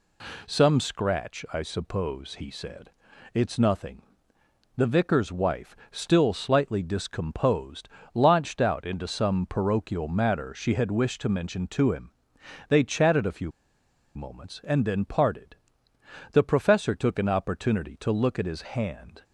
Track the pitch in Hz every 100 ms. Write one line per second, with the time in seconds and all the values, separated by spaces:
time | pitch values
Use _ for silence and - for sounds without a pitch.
0 | _ _ - - - - 147 143 - -
1 | 98 90 60 - - 82 82 - 82 101
2 | 82 67 67 - 71 - - - - _
3 | _ - - 117 117 - 113 98 71 65
4 | _ _ _ _ _ _ _ - 127 147
5 | 180 151 101 90 95 64 - - - -
6 | - 170 135 95 - 139 143 104 85 98
7 | - - 80 - 131 92 67 73 - -
8 | - 117 143 170 139 - 117 71 87 90
9 | 90 - 107 95 90 - 98 107 - 90
10 | 78 90 113 92 67 - - 113 110 104
11 | 127 - 117 95 87 95 90 - 135 76
12 | 62 _ _ _ - - - 151 127 -
13 | 156 160 98 - 85 - _ _ _ _
14 | _ 73 67 64 - - - 147 107 98
15 | 101 - 135 76 - - _ _ _ _
16 | _ - - 147 - 143 - 208 - 101
17 | 120 104 98 95 - 87 127 107 71 -
18 | - 107 127 120 90 80 - 120 104 -
19 | - - _